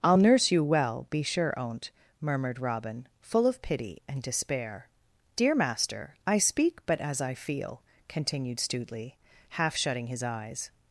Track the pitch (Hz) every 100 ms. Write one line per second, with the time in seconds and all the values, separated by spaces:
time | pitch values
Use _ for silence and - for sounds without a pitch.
0 | 165 185 208 254 - 175 147 156 127 120
1 | 123 151 143 - 160 - 123 117 - _
2 | _ _ 151 139 131 123 127 113 110 113
3 | 127 _ - 226 240 254 - 151 110 80
4 | - 135 127 - - 135 113 101 - _
5 | _ _ _ - 247 302 135 113 - 107
6 | - _ - 208 - - 330 - - 160
7 | 147 135 131 127 - 139 92 127 _ _
8 | - 160 147 139 127 120 - 123 120 113
9 | 120 _ _ - _ - 160 - 151 123
10 | 120 123 120 113 107 127 - _ _